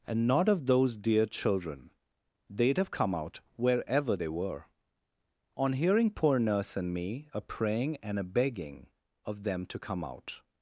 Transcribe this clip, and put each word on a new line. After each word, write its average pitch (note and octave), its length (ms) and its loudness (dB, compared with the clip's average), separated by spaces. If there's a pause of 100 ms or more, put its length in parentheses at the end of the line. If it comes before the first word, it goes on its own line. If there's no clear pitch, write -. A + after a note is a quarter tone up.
And A2+ 200 2
not D#3 220 4
of F3 160 2
those B2+ 320 4
dear A2 280 4
children: F2 640 -2 (580)
they'd A#2+ 280 2
have F#3+ 140 0
come G2+ 240 0
out E2 240 -6 (160)
wherever B2 640 0
they E2+ 120 -4
were, D#2+ 380 -4 (920)
on C3+ 180 0
hearing G3 360 2
poor C#3+ 300 2
nurse G#2 380 2
and F2+ 160 -2
me G2 400 -4
a G#2+ 80 -4
praying A#2 640 -2
and G#2 160 -4
a F#2+ 40 -2
begging F#2 680 -2 (360)
of G#2 180 -6
them F#2 220 -2
to - 140 -10
come F2+ 240 -4
out." - 380 -12 (200)